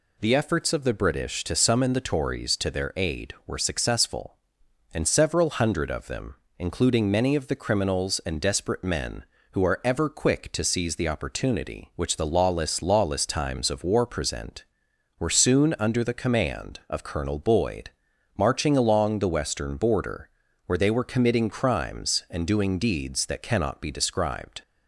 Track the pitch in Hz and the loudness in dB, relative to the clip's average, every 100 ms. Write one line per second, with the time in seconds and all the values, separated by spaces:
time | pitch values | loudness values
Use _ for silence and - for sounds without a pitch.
0 | _ _ 107 131 - 170 - 160 131 104 | _ _ 2 2 2 -2 0 0 -2 2
1 | 95 67 62 - - 85 - 117 131 127 | 0 0 -4 -6 -4 0 2 4 2 0
2 | - 87 67 60 60 - 80 69 69 - | 0 -2 0 -4 -2 -2 -2 -2 -4 -2
3 | 92 64 57 - - 71 - - - 120 | -2 -4 -10 -16 -10 -4 -4 -2 0 0
4 | - 62 - _ _ _ _ _ _ 82 | 0 -2 -10 _ _ _ _ _ _ -4
5 | 80 - 151 170 160 - 113 90 69 60 | 0 4 4 4 2 2 0 2 -2 -4
6 | - 58 53 - _ _ 87 - 127 120 | -6 -10 -10 -16 _ _ -6 2 4 4
7 | 101 101 131 143 131 135 - 104 98 92 | 4 2 2 0 -2 -6 0 0 2 0
8 | 95 - 92 78 98 101 - - 92 80 | 0 -4 -4 -2 0 0 -4 -4 -2 -2
9 | 60 50 - _ _ 101 92 95 123 127 | -4 -10 -16 _ _ 0 2 2 0 0
10 | 151 - 156 90 - - 78 - 85 - | -2 0 0 0 -4 -4 -2 -2 -4 -2
11 | 82 76 69 - 131 98 - 53 - - | -2 -2 -6 -2 -2 -2 -4 -12 -14 -6
12 | 85 - 78 87 92 87 78 - 82 107 | -4 -2 0 2 2 2 -2 -4 2 2
13 | 87 69 - - 67 65 - 69 82 113 | 2 -2 -4 -4 -4 -4 -4 -4 0 0
14 | 120 - 76 57 57 - _ _ _ _ | 0 -4 -4 -6 -10 -14 _ _ _ _
15 | _ _ 85 - 123 135 151 - 107 117 | _ _ 0 4 6 6 4 2 0 0
16 | 117 120 127 120 78 62 50 - _ - | -2 -2 0 2 0 -4 -12 -16 _ -8
17 | - 76 69 76 110 110 65 52 - _ | -6 -6 -4 -2 2 2 2 -6 -14 _
18 | _ _ _ - 113 127 151 143 117 107 | _ _ _ 2 2 2 2 4 4 4
19 | 107 107 95 80 73 - 71 69 113 101 | 2 2 0 0 -2 -6 -6 0 2 2
20 | 62 50 - _ _ _ - 87 98 117 | -2 -10 -14 _ _ _ -4 0 2 2
21 | 120 127 120 120 113 - 131 98 62 57 | 0 2 4 4 0 0 0 0 -2 -6
22 | - - - 85 85 107 98 92 117 80 | -4 -4 -4 -4 0 2 2 0 0 -2
23 | 67 67 - 69 - 110 73 - 78 69 | -4 -6 -4 -6 -2 0 0 -4 -8 -4
24 | - - 80 50 50 - _ _ | -4 -2 -2 -4 -10 -18 _ _